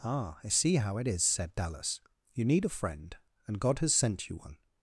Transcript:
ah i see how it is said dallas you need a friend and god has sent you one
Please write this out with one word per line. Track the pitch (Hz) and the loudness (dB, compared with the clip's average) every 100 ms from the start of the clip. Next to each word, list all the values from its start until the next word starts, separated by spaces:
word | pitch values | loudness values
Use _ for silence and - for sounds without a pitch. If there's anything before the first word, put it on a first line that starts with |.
ah | 113 139 95 82 | -2 -4 -4 -8
i | 107 | -2
see | - 160 | 2 4
how | 175 104 101 | 2 2 0
it | 123 | -2
is | 90 | 2
said | - - 85 | 2 0 -2
dallas | - 85 76 - - _ _ _ | -2 -4 -4 -6 -6 _ _ _
you | - | 0
need | 117 165 | 4 4
a | 254 | 2
friend | - 95 76 80 - _ _ - | -4 -6 -6 -14 -18 _ _ -8
and | 104 | 0
god | 127 135 | 0 2
has | 156 | 2
sent | - 117 92 - | 4 2 0 -6
you | 82 | -10
one | - 73 _ _ | -12 -20 _ _